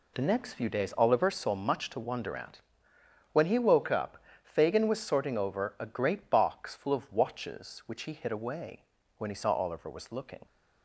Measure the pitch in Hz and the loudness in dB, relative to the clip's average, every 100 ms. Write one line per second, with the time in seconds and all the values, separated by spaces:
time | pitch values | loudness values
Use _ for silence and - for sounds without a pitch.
0 | _ - 139 240 - - 110 104 95 - | _ -2 0 0 -2 -6 -2 -2 -2 2
1 | 117 123 190 - - 101 104 156 - 131 | 4 6 2 0 -4 -2 -2 -2 -4 -8
2 | 113 123 95 67 57 - _ _ _ _ | -6 -6 -6 -8 -10 -18 _ _ _ _
3 | _ _ _ 151 165 240 233 156 - 110 | _ _ _ 2 4 2 6 4 4 -2
4 | 65 - - - _ - 160 214 220 220 | -2 -10 -20 -20 _ 4 4 4 2 0
5 | - 143 139 113 98 98 98 - 110 - | 0 0 0 -2 -2 -2 -4 -4 -10 0
6 | 135 208 - 117 87 - - - 139 135 | 0 0 4 4 4 -2 -16 -10 -2 -2
7 | - 101 131 - - - - - - 113 | 0 2 2 0 -10 -10 -14 -16 -12 -10
8 | - 156 113 107 117 156 135 - _ _ | -10 -8 -6 -6 -6 -8 -10 -14 _ _
9 | _ _ 107 98 110 90 90 82 - 71 | _ _ -6 -2 -2 0 -2 -6 -10 -12
10 | - 120 - - - _ _ _ | -10 -12 -12 -18 -20 _ _ _